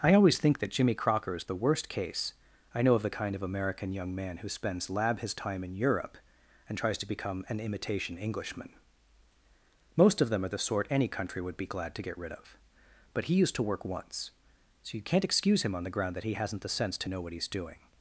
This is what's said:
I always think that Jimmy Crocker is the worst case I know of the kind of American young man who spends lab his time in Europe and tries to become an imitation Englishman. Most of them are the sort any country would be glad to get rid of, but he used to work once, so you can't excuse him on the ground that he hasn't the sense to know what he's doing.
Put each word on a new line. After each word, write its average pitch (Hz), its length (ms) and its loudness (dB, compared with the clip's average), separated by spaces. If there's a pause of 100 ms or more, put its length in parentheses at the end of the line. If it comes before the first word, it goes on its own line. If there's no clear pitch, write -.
I 165 120 8
always 202 240 8
think 151 200 4
that 98 120 -2
Jimmy 123 240 4
Crocker 107 400 0
is 85 80 -8
the 95 120 -4
worst 127 320 0
case - 460 -4 (400)
I 120 80 -2
know 127 140 8
of 107 80 2
the 107 80 -2
kind 101 240 -2
of 95 80 -4
American 95 500 -2
young 92 220 -4
man 92 220 -6
who 101 120 -10
spends 92 400 -4
lab 107 300 0
his 104 160 -4
time 95 280 -4
in 92 120 -8
Europe 107 420 0 (500)
and 113 80 -4
tries 107 220 0
to - 80 -6
become 98 440 -6
an 110 100 -4
imitation 101 580 -4
Englishman. 98 560 -6 (1200)
Most 190 240 8
of 123 100 4
them 101 140 0
are 92 60 -4
the 101 80 -4
sort 104 320 0
any 139 180 2
country - 320 -6
would 90 180 -6
be 95 100 -4
glad 85 260 -6
to - 100 -8
get 92 160 -8
rid 82 140 -8
of, - 240 -18 (560)
but - 140 -2
he 160 80 2
used 185 220 4
to 131 60 -2
work 104 220 -2
once, - 460 -8 (520)
so - 140 -10
you 107 60 -6
can't 185 240 2
excuse - 380 4
him 98 120 0
on 87 80 -4
the 92 60 -4
ground 92 260 -2
that 92 80 -6
he 110 80 -2
hasn't 101 300 -4
the - 80 -6
sense 101 260 -2
to - 140 -6
know 95 140 -4
what 85 120 -8
he's 85 140 -6
doing. 85 320 -6 (220)